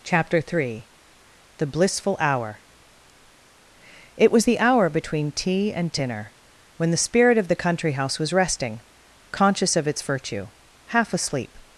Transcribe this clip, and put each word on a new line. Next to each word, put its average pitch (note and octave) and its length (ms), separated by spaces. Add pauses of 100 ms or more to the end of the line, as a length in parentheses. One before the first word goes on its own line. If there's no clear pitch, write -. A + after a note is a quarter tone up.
CHAPTER E3 380
three B2 460 (720)
THE D#3 80
BLISSFUL F3+ 520
HOUR B2 420 (1600)
It - 140
was A3 160
the A#3 160
hour A3+ 280
between D3+ 440
tea F#3+ 400
and E3+ 180
dinner, A#2 400 (460)
when E3 140
the E3+ 60
spirit A#3+ 400
of F#3 120
the F3 80
country E3+ 340
house C3+ 260
was D#3 160
resting, C3+ 480 (520)
conscious G3 420
of D3+ 140
its D3 120
virtue, A#2 460 (400)
half A#3 260
asleep. - 460 (180)